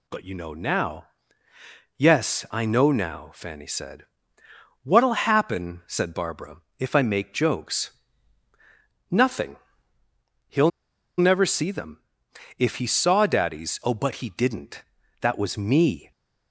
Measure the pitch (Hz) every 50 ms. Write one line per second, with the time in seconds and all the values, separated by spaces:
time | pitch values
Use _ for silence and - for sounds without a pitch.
0 | _ _ - - - 92 98 90 85 80 76 78 90 131 175 196 139 85 76 82
1 | - _ _ _ _ _ _ _ _ _ _ - - - - - _ _ _ _
2 | 131 160 160 127 107 - - - - - - 113 113 110 110 120 135 151 143 113
3 | 92 82 78 78 71 73 - - - 87 78 73 71 71 - - 73 69 69 69
4 | - _ _ _ _ _ _ _ _ - - - - _ _ _ _ 123 170 226
5 | 254 254 226 - - 233 214 214 214 - 110 90 87 87 87 87 _ - - -
6 | 98 85 82 92 87 82 80 - 78 73 73 - _ _ _ _ 131 131 - 147
7 | 131 110 101 101 101 _ - - 151 160 117 80 78 - - - - - _ _
8 | _ _ _ _ _ _ _ _ _ _ _ _ _ _ _ _ _ _ _ _
9 | _ _ 175 202 254 254 - - 85 69 71 - _ _ _ _ _ _ _ _
10 | _ _ _ _ _ _ _ _ _ _ - 143 143 170 _ _ _ _ _ _
11 | _ _ _ - 175 180 185 180 196 - - - 156 185 196 - - 80 76 _
12 | _ _ _ _ _ _ _ - - - - _ 127 120 - - 127 - - -
13 | - 180 185 202 214 175 127 104 87 82 78 78 82 82 - - - 120 123 104
14 | - - - - - 107 - - 117 127 117 80 71 - - - - _ _ _
15 | _ _ _ _ - 120 - 101 101 95 - 107 101 104 127 160 175 143 87 71
16 | - - _ _ _ _ _ _ _ _